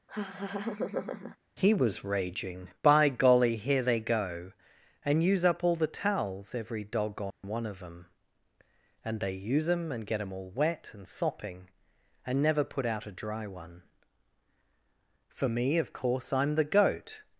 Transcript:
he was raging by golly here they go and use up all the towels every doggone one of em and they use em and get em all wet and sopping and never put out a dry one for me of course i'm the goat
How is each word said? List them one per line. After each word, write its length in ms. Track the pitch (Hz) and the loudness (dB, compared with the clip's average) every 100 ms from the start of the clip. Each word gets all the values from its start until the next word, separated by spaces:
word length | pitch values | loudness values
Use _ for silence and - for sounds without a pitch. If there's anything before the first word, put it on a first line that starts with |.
| _ 214 202 - 196 190 208 208 202 185 - - - - _ - | _ -8 -6 -8 -8 -6 -6 -4 -4 -4 -6 -10 -12 -16 _ 2
he 160 | 190 | 2
was 300 | 208 120 95 | 4 2 0
raging 640 | 101 101 92 90 98 90 92 - | -2 -2 -2 -6 -8 -8 -12 2
by 260 | 147 151 151 | 6 6 4
golly 460 | 127 131 123 120 113 | 6 8 8 6 2
here 260 | 113 135 | 0 0
they 160 | 123 117 | 2 0
go 540 | 110 113 95 85 90 - _ _ _ _ | 0 0 0 -6 -10 -16 _ _ _ _
and 200 | 143 156 | 0 2
use 200 | 170 190 | 4 4
up 200 | 175 170 | 4 4
all 100 | 175 | 2
the 140 | 165 156 | 2 0
towels 680 | - 202 196 104 95 101 | 0 -2 0 -2 -4 -6
every 300 | 120 107 113 | -6 -4 -6
doggone 640 | 104 110 107 104 98 - 98 | -2 -2 -2 -2 -6 -6 -6
one 180 | 113 113 | -4 -4
of 160 | 92 | -6
em 240 | 90 85 87 _ _ _ _ _ _ _ _ _ | -12 -12 -18 _ _ _ _ _ _ _ _ _
and 160 | 117 110 | -6 -4
they 120 | 101 | -4
use 360 | 95 101 143 156 | -4 -2 0 0
em 220 | 175 165 | -2 -2
and 160 | 120 104 | -6 -4
get 160 | 107 | -4
em 100 | 98 | -4
all 180 | 95 95 | -6 -8
wet 420 | 104 156 165 - | 0 0 0 -12
and 160 | 104 92 | -16 -12
sopping 640 | - 165 - 101 90 92 _ _ _ _ _ | -4 -4 -4 -10 -10 -18 _ _ _ _ _
and 200 | - 135 | -2 2
never 200 | 151 151 | 2 2
put 220 | 147 - 123 | -2 -2 -2
out 220 | 110 107 | -4 -6
a 40 | |
dry 360 | 90 107 110 104 | -8 -6 -4 -6
one 340 | 90 85 85 _ _ _ _ _ _ _ _ _ _ _ _ _ _ _ | -8 -12 -16 _ _ _ _ _ _ _ _ _ _ _ _ _ _ _
for 180 | - 127 | -2 0
me 320 | 117 123 165 | 2 2 0
of 160 | 139 | -2
course 400 | - 123 127 - | -2 0 0 0
i'm 220 | 131 143 151 | 0 2 2
the 100 | 151 | 4
goat 580 | 202 175 82 - - - | 4 4 0 -10 -18 -18